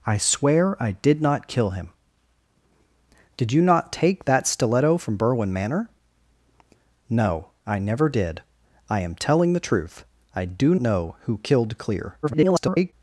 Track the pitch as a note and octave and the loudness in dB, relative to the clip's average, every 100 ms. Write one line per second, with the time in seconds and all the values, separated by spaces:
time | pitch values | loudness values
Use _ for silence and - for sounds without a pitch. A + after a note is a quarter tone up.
0 | - G#2 - - C#3+ D#3 F#3+ G3 A#2 F#2 | -2 -2 0 0 2 2 2 -2 -4 0
1 | C#3+ D3+ D3 C#3+ - B2+ G#2 F#2 E2+ _ | 2 2 2 -2 -4 -2 -2 -4 -10 _
2 | _ _ _ _ _ _ _ _ _ _ | _ _ _ _ _ _ _ _ _ _
3 | _ _ _ - A#2 D3 F3+ E3+ - - | _ _ _ -6 0 2 4 4 0 0
4 | E3+ G3 - C3 - - A#2 A#2+ D3+ E3+ | 0 0 0 0 0 -2 0 2 2 0
5 | - G2+ A2+ B2+ G2+ F#2 G#2 E3 A3+ _ | -2 0 0 0 -2 -2 -2 -4 -6 _
6 | _ _ _ _ _ _ _ _ _ _ | _ _ _ _ _ _ _ _ _ _
7 | _ A#2 G#2 D#2+ F2 _ - G#2 G2 A#2+ | _ 0 0 -2 -8 _ -6 -4 -2 0
8 | D#3 B2+ F2 D#2+ _ _ _ _ _ G#2+ | 0 0 -2 -6 _ _ _ _ _ -4
9 | F2 E2 - D#3 F3 F3 - G#2+ D#2+ - | -4 -4 0 2 2 0 0 -2 -2 -18
10 | - _ _ F#2+ F#2 F2+ C#3 F3+ A#2+ G2 | -20 _ _ -8 -8 0 2 2 2 0
11 | E2 - - G#2+ - C3+ A2+ A2 - F#2+ | -4 -8 -6 -6 2 2 2 -6 -4 -4
12 | G#2 - D3+ - F#3 F3 F3 F3+ F3+ _ | -6 -6 -4 2 2 2 0 -2 -2 _